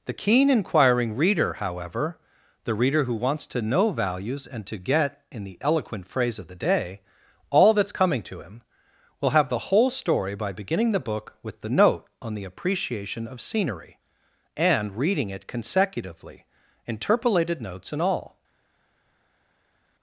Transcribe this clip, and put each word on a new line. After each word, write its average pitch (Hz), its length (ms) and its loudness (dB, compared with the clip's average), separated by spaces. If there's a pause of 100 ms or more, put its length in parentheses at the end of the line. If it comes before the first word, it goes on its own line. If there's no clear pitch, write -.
The - 80 -4
keen 254 360 4
inquiring 127 640 4
reader, 143 380 2
however, 95 640 -4 (440)
the 117 100 -2
reader 135 300 2
who 120 100 -2
wants 123 340 -2
to 123 140 -2
know 147 300 2
values 110 560 -4
and 110 180 -8
to 107 140 -8
get, 135 520 -2
in 110 120 -8
the 95 180 -10
eloquent 139 460 -2
phrase 123 320 -2
of 85 80 -12
the 92 80 -14
day, 101 460 -2 (500)
all 190 240 8
that's 202 160 0
coming 160 340 2
to 87 160 -10
him, 95 240 -14 (580)
will 135 120 2
have 143 180 4
the 120 200 -2
whole 233 200 4
story 101 460 0
by 101 160 -4
beginning 165 400 -2
the 196 80 0
book 107 420 -4
with 107 200 -10
the 110 80 -6
note 131 360 4 (160)
on 110 140 -6
the 101 80 -6
Appreciation 113 840 -6
of 123 160 -12
Scenery, 127 560 -4 (580)
and 113 400 0
reading 139 340 0
it 95 180 -10
consecutively, 101 960 -4 (400)
interpolated 170 720 0
notes 95 320 -8
and 151 100 -2
all. 175 360 -2 (1700)